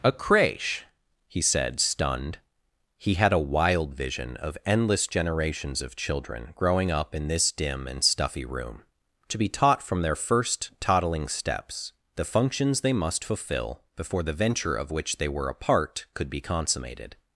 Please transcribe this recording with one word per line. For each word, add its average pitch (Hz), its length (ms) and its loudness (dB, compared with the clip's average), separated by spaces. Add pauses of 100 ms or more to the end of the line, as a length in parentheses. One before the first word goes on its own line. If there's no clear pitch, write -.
"A 127 80 6
creche," - 720 2 (420)
he - 140 -2
said, 65 380 2
stunned. 69 600 -2 (580)
He 101 180 0
had 98 160 6
a 80 160 2
wild 78 460 2
vision 65 440 -6
of 78 280 -6
endless 104 400 4
generations 80 760 -2
of 65 160 -8
children 67 600 -6
growing 92 360 2
up 76 220 0
in 76 140 -4
this 80 240 2
dim 67 360 -4
and 67 160 -6
stuffy - 420 0
room, 62 380 -8 (440)
to - 100 -6
be 107 120 2
taught - 340 4
from 90 180 -2
their 80 140 2
first - 640 -2
toddling 85 480 2
steps - 680 -6 (220)
the 82 100 -2
functions 135 560 2
they 131 120 2
must 82 300 0
fulfill 60 600 -4 (120)
before 87 280 -2
the 78 100 -2
venture 95 420 0
of 67 160 -4
which 78 280 -4
they 78 80 0
were 71 220 -2
a 65 60 -6
part - 600 0
could 69 160 -4
be 71 100 -4
consummated. 64 720 -4 (200)